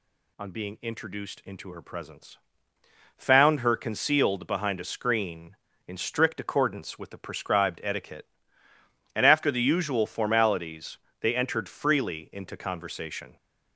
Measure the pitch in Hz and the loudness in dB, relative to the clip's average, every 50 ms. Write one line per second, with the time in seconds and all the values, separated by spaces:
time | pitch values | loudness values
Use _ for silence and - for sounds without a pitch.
0 | _ _ _ _ _ _ _ - 104 98 87 110 107 101 104 _ - 117 117 - | _ _ _ _ _ _ _ -10 -10 -8 -6 -6 -6 -6 -8 _ -8 -8 -8 -6
1 | - 101 92 104 101 98 - - _ 101 95 - - 95 82 82 80 - - 87 | -10 -8 -8 -8 -8 -8 -12 -14 _ -12 -12 -10 -10 -12 -12 -12 -12 -8 -8 -8
2 | 78 76 76 71 - - - _ _ _ _ _ _ _ _ _ _ _ _ _ | -8 -8 -14 -18 -20 -20 -20 _ _ _ _ _ _ _ _ _ _ _ _ _
3 | _ _ _ _ - - 131 135 143 151 156 135 120 120 117 - - 123 107 - | _ _ _ _ 2 6 8 8 8 8 6 4 2 2 2 2 -2 -6 -6 -4
4 | - - 147 143 131 104 98 92 87 - 101 92 104 101 98 90 87 - - - | -2 0 2 4 4 4 2 -2 -4 -4 -4 -2 0 -2 -2 -4 -6 -10 -10 -4
5 | - 123 117 110 101 90 82 82 82 82 - _ _ _ _ _ _ - 92 - | -2 0 0 0 -2 -4 -6 -10 -14 -18 -20 _ _ _ _ _ _ -12 -10 -8
6 | - - - - 160 156 - - 123 - - 143 131 113 92 101 - - - - | -8 -6 2 2 2 2 2 -6 -8 -2 2 2 2 2 0 -6 -12 -12 -12 -12
7 | 98 - - - - - - - - - 110 101 98 95 87 - - 104 101 101 | -12 -12 -12 -14 -12 -10 -10 -10 0 2 4 4 4 4 0 -2 -4 -4 -4 -4
8 | - - 78 76 - _ _ _ _ _ _ _ _ _ _ _ _ _ _ _ | -6 -8 -14 -14 -14 _ _ _ _ _ _ _ _ _ _ _ _ _ _ _
9 | _ _ _ 107 120 135 151 156 - 151 127 123 120 131 160 180 165 139 135 117 | _ _ _ 4 8 8 8 8 6 0 0 2 2 2 2 2 0 0 2 2
10 | 107 - - - 110 107 110 113 113 110 101 90 85 82 80 80 78 - - _ | 2 2 0 -2 0 2 4 4 6 4 4 2 -2 -6 -10 -12 -12 -14 -16 _
11 | _ _ _ _ - 113 117 123 127 127 - 117 98 - - - - 147 151 139 | _ _ _ _ -2 0 0 0 -2 -2 -2 -6 -6 -6 -14 -4 0 0 2 2
12 | 120 95 82 78 78 - - 101 95 - 101 - - 98 90 85 82 80 - - | 0 -2 -4 -8 -10 -12 -12 -12 -10 -10 -10 -6 -4 -4 -4 -4 -6 -10 -8 -8
13 | 82 80 - - 73 65 62 _ _ _ _ _ _ _ _ | -8 -8 -8 -10 -12 -14 -20 _ _ _ _ _ _ _ _